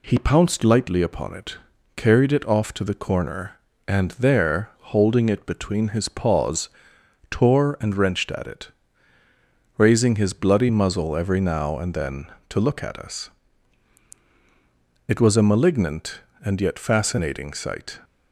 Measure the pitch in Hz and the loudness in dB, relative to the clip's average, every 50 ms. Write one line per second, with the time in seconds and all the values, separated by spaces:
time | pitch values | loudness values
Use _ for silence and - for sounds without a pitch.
0 | _ - 127 120 - - 131 160 175 170 - - - 110 113 127 127 - 90 90 | _ 0 0 0 2 4 4 4 4 4 0 0 2 4 4 4 2 0 -2 0
1 | 85 80 - - 62 50 - 95 - - - - _ _ _ _ _ _ _ - | 0 -2 -4 -10 -10 -10 -12 -14 -16 -16 -18 -18 _ _ _ _ _ _ _ -2
2 | - 113 110 127 135 143 147 143 - - 107 107 107 - - - 101 101 101 _ | 4 4 6 6 6 2 0 -2 0 0 0 0 0 -2 -6 -8 -6 -6 -6 _
3 | - - 98 90 85 67 76 92 90 101 - _ _ _ _ _ _ - 98 98 | -2 -2 0 0 -2 -4 -6 -10 -12 -12 -16 _ _ _ _ _ _ -2 0 0
4 | 95 85 - - 120 135 143 113 85 78 76 90 110 - _ _ _ - - 104 | 0 -2 -2 0 2 2 4 4 2 2 0 -2 -4 -8 _ _ _ -2 2 2
5 | 104 110 117 120 117 113 101 - _ - - - - - 104 107 110 107 - 113 | 2 4 4 2 2 2 -2 -4 _ -10 -10 -8 -6 -6 -2 -2 -2 -2 -2 -4
6 | 98 - _ - - 120 98 78 58 60 78 82 - - _ _ _ _ _ _ | -6 -6 _ -4 0 2 2 2 2 0 -4 -6 -8 -10 _ _ _ _ _ _
7 | _ _ _ _ _ _ - - 127 120 131 139 143 143 143 - - 107 98 98 | _ _ _ _ _ _ -2 2 4 4 4 4 2 0 -4 -4 -4 -2 0 2
8 | 98 92 90 - - - - - - - - _ - - _ _ _ _ _ _ | 0 0 0 -4 -6 -6 -8 -10 -10 -12 -14 _ -18 -20 _ _ _ _ _ _
9 | _ _ _ _ _ _ _ _ _ _ _ _ _ _ _ - 107 110 117 113 | _ _ _ _ _ _ _ _ _ _ _ _ _ _ _ 4 6 6 6 6
10 | 123 123 113 101 104 92 87 _ - 95 98 104 123 123 113 107 98 92 90 90 | 4 2 2 2 0 -2 -2 _ 2 4 4 4 4 2 2 2 2 2 0 -2
11 | 80 80 76 80 85 98 92 95 95 90 82 78 73 76 78 65 85 90 82 78 | -4 -2 -2 -4 -2 0 0 0 0 0 -2 -2 -4 -4 -4 -4 -6 -6 -4 -4
12 | 71 67 69 71 - - - _ _ _ - - 104 143 - - - - - - | -6 -6 -8 -10 -12 -16 -20 _ _ _ -4 -2 -2 -2 -4 -4 -10 -12 -12 -12
13 | - - - - - - _ _ _ _ _ _ _ _ _ _ _ _ _ _ | -14 -14 -14 -14 -14 -16 _ _ _ _ _ _ _ _ _ _ _ _ _ _
14 | _ _ - _ _ _ _ _ _ _ _ _ _ _ _ _ _ _ _ _ | _ _ -20 _ _ _ _ _ _ _ _ _ _ _ _ _ _ _ _ _
15 | _ - 104 - 120 110 98 113 104 104 104 110 147 180 165 123 92 76 73 82 | _ -4 0 4 4 4 6 4 4 4 4 4 2 2 2 0 -2 -2 -4 -8
16 | - - - - _ _ _ _ - 104 98 92 98 87 - - - - 113 107 | -12 -14 -16 -16 _ _ _ _ -6 -4 -2 -2 -2 -4 -4 -6 -2 0 0 0
17 | 104 - - 95 85 73 67 - 69 73 - - - - - - - - - - | 0 -2 -4 -4 -4 -4 -6 -8 -10 -12 -12 -10 -10 -10 -10 -10 -12 -16 -18 -20
18 | - _ _ _ _ _ | -20 _ _ _ _ _